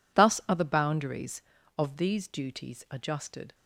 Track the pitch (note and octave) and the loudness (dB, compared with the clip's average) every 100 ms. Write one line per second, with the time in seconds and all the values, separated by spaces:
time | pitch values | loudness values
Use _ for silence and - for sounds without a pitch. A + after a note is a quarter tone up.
0 | _ - G#3+ - - F3 D#3 D#3 D3 D#3 | _ 6 6 6 -2 -2 2 2 2 0
1 | C#3 B2 B2+ - _ _ _ - C#3+ C#3 | -2 -8 -8 -12 _ _ _ -2 -2 0
2 | F3+ G#3 F#3+ - C3+ - C3 B2 - C3 | -2 -2 -4 -6 -6 -8 -12 -14 -12 -10
3 | - D3+ - - - _ | -6 -6 -8 -12 -14 _